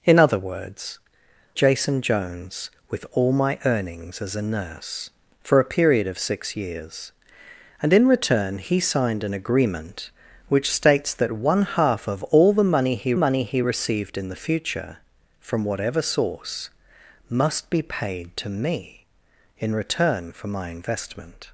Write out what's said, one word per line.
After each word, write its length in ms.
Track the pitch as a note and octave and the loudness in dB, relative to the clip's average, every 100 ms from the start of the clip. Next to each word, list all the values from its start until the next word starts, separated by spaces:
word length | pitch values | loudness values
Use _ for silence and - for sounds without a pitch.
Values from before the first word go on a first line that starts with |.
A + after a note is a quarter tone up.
In 140 | - E3+ | 6 8
other 220 | D3+ G2+ | 8 4
words, 580 | F#2 F#2 F#2+ G2 - - _ _ _ _ _ - | -4 -8 -10 -12 -16 -16 _ _ _ _ _ 2
Jason 460 | C#3 C3 - C3+ | 2 2 -2 -2
Jones 680 | B2 G#2+ F2+ F2 F#2 - - _ _ | 0 -2 -2 -8 -12 -12 -14 _ _
with 140 | - - | -8 -4
all 200 | - B2+ | 0 2
my 260 | C3+ C3+ - C3 | 2 0 0 0
earnings 560 | A2+ F2+ E2+ E2 - | 0 -4 -10 -14 -10
as 140 | G2 G#2 | -6 -4
a 60 | |
nurse 680 | G#2+ G#2+ F2 D#2 - - - _ _ _ | -4 -4 -6 -10 -12 -12 -14 _ _ _
for 160 | - C#3 | 4 4
a 160 | B2+ | 4
period 320 | - E3 A#2+ F#2+ | 2 4 4 0
of 120 | F2+ | -4
six 380 | - G#2 - A2+ | -4 -6 -6 -8
years 560 | F#2 E2 D#2+ - - _ _ - - - - _ | -6 -8 -10 -16 -18 _ _ -20 -20 -20 -20 _
and 100 | D3+ | 4
in 160 | F#3+ B3+ | 6 6
return 500 | B3+ - A2+ G2 G2 | 4 4 2 2 -6
he 220 | - F3+ | -2 0
signed 440 | - C#3+ B2 G#2+ | 0 0 0 0
an 100 | G#2 | -4
agreement 760 | G2 F#2+ B2+ A#2 E2+ E2 - - _ - - - | -4 0 2 2 0 -8 -14 -16 _ -20 -20 0
which 240 | C#3 C#3 | 0 0
states 420 | - D3+ C#3+ - | 4 4 4 0
that 180 | - A#2 | -2 -2
one 300 | A2 B2+ F#3+ | 0 0 2
half 460 | G3 - D3 A2 - | 2 2 2 2 -2
of 160 | G2 | -6
all 280 | - D3+ F#3 | 4 6 6
the 120 | G#3 | 6
money 320 | G3 D3 C3 A#2 | 4 4 2 0
he 180 | C3 | 0
money 320 | A#2+ D3 C3+ | 2 2 0
he 180 | A2+ B2+ | 0 0
received 560 | B2 - - G#2+ G2+ - | 0 -2 -2 -4 -4 -8
in 120 | F#2+ | -8
the 80 | A2 | -8
future, 600 | - D#3+ - - E2+ E2+ _ _ _ _ | -4 -4 -4 -8 -10 -16 _ _ _ _
from 220 | - A2+ | -6 -4
whatever 380 | G#2 G2 G#2+ D#3 | -2 -2 -2 -2
source, 680 | - - G#2 E2 - - - _ _ - - _ _ | -2 -2 -2 -4 -12 -12 -14 _ _ -20 -20 _ _
must 400 | A#2+ D3+ - - | 0 0 -2 -2
be 140 | E3+ | -2
paid 520 | D#3 - G#2 F2+ E2+ - | -2 -6 -6 -6 -10 -10
to 120 | G#2+ | -8
me 560 | G2+ C#3 D3 - - _ _ _ _ _ _ | -4 -4 -6 -10 -20 _ _ _ _ _ _
in 160 | A2 | -4
return 580 | A2 - - E3+ G#2 E2+ | -2 -4 -2 0 -2 -8
for 140 | - G#2+ | -10 -8
my 240 | G2 F2 | -6 -6
investment. 720 | E2 E2+ A2 - - E2+ - - | -8 -6 -6 -8 -14 -16 -20 -20